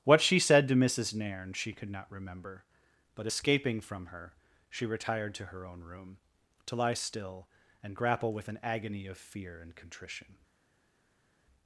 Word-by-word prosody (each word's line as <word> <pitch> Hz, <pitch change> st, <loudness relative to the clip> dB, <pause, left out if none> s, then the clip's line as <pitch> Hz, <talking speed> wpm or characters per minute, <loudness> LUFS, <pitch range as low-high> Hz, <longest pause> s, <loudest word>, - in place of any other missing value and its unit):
What 150 Hz, +3 st, +9 dB
she 180 Hz, +4 st, +6 dB
said 145 Hz, -5 st, +8 dB
to 135 Hz, -, +2 dB
Missus 125 Hz, -4 st, +3 dB
Nairn 95 Hz, -3 st, -7 dB
she 110 Hz, +3 st, -5 dB
could 105 Hz, -2 st, -12 dB
not 95 Hz, 0 st, -12 dB
remember, 95 Hz, 0 st, -14 dB, 0.5 s
but 110 Hz, 0 st, -9 dB
escaping 130 Hz, 0 st, +1 dB
from 100 Hz, -4 st, -12 dB
her, 85 Hz, 0 st, -15 dB, 0.4 s
she 120 Hz, -, -6 dB
retired 110 Hz, -2 st, -4 dB
to 100 Hz, -, -10 dB
her 90 Hz, 0 st, -13 dB
own 90 Hz, -1 st, -16 dB
room, 95 Hz, +3 st, -17 dB, 0.5 s
to 120 Hz, -, -6 dB
lie 120 Hz, 0 st, +1 dB
still 95 Hz, -5 st, -7 dB, 0.3 s
and 100 Hz, -2 st, -12 dB
grapple 120 Hz, -2 st, 0 dB
with 105 Hz, 0 st, -9 dB
an 110 Hz, +1 st, -10 dB
agony 110 Hz, -4 st, -5 dB
of 95 Hz, -1 st, -13 dB
fear 90 Hz, -4 st, -14 dB
and 85 Hz, 0 st, -19 dB
contrition. -, -, -14 dB
105 Hz, 165 wpm, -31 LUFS, 95-120 Hz, 0.5 s, What